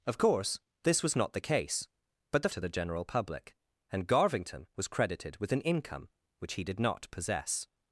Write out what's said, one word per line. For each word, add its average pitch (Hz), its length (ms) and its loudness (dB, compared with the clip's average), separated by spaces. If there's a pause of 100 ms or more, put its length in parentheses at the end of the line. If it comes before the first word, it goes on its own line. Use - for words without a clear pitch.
Of 117 100 -2
course, 143 420 4 (240)
this 165 200 4
was 156 120 0
not 113 180 2
the 98 80 -2
case; - 460 0 (440)
but 147 120 4
the 98 60 2
to - 100 -8
the 92 100 -4
general 85 360 -2
public, 98 500 -4 (360)
and 95 160 -2
Garvington 127 600 2 (100)
was 98 120 -4
credited 87 500 -2
with 104 140 -2
an 135 100 2
income 160 460 -2 (300)
which - 160 -8
he 90 100 -4
did 95 140 -4
not 117 320 0
possess. - 560 -4 (240)